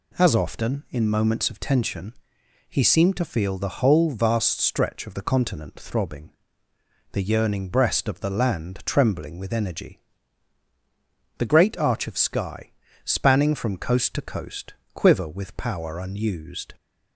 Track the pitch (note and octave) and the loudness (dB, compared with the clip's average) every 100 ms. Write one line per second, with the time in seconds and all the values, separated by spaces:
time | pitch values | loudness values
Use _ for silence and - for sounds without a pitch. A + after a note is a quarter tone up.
0 | _ - F3+ A2+ F2 - A2+ C#3 - B2 | _ 2 4 4 0 -2 -4 -4 -6 -2
1 | G#2+ G#2+ A2 A2+ - - - C3+ A2+ E2+ | 0 2 2 0 -2 -6 0 0 0 -6
2 | F#2+ - _ _ _ _ _ - B2 D#3+ | -12 -14 _ _ _ _ _ 0 2 4
3 | F3 F3+ E3+ A#2 G2+ F#2+ G2 - C3 D#3 | 4 2 -2 0 -2 -2 -4 0 4 6
4 | E3 A#2 A2+ A2+ - - - - G#2+ - | 4 2 2 2 0 -2 -4 0 -2 -2
5 | - G2+ - C3 A#2+ D#2 D2 - - A#2 | -10 -8 0 0 0 -4 -10 -14 -4 -2
6 | F#2 D2+ D2+ _ _ _ _ _ _ _ | -2 -6 -14 _ _ _ _ _ _ _
7 | _ G2+ F#2+ A2 A2 G2+ F#2 B2 A#2+ - | _ -4 0 2 2 -2 0 2 2 0
8 | - F#2 G2 G2 B2+ F2 E2 F#2 - - | -4 -6 -4 0 0 -2 -6 -8 -2 2
9 | A#2+ F#2 D2+ E2+ F#2+ A2+ G2 E2 C2+ - | 2 2 -6 -8 -4 -4 -4 -6 -12 -16
10 | _ _ _ _ _ _ _ _ _ _ | _ _ _ _ _ _ _ _ _ _
11 | _ _ _ _ A2+ D#3 G#3+ - D3 A2 | _ _ _ _ 4 6 4 2 0 0
12 | - - - B2 F2+ D2 - _ _ _ | -4 -4 -2 -2 -6 -10 -16 _ _ _
13 | - - C#3 C3+ D3 D3+ A2+ F#2+ - B2 | -6 2 4 4 2 0 -2 -2 0 0
14 | - - - E2 D2+ - - - _ - | 0 -6 -6 -8 -8 -12 -14 -20 _ 4
15 | F#3+ G#2+ D#2+ F2 G2 - B2+ F2+ D#2+ D#2+ | 6 6 0 -6 -6 -4 -4 -4 -6 -6
16 | F#2 G2+ G#2+ F2 D#2 D#2 - - _ _ | -6 -2 -2 -2 -8 -12 -12 -16 _ _
17 | _ | _